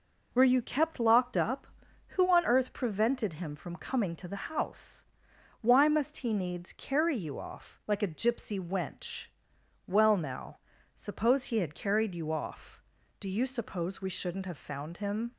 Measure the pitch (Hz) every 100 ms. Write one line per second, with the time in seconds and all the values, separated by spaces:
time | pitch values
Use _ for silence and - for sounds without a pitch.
0 | _ _ _ 240 262 254 - 277 320 -
1 | 220 233 240 185 165 254 - - - -
2 | - - 370 359 339 254 254 - 240 196
3 | 226 269 196 156 165 147 175 175 - 254
4 | 190 170 175 196 - 311 165 - - -
5 | _ _ _ _ - _ 220 247 302 302
6 | 269 - 233 208 180 175 175 - - 269
7 | 330 254 160 120 90 117 - - - 208
8 | 190 156 233 233 - 196 170 185 143 -
9 | - - - _ _ _ _ _ - 196
10 | 214 202 147 131 - - _ _ _ -
11 | - - 233 269 - 226 156 - 202 214
12 | 220 170 156 156 113 - - - _ _
13 | _ _ 196 196 262 - - 196 170 190
14 | 190 - 180 180 190 160 - 143 156 170
15 | 202 208 233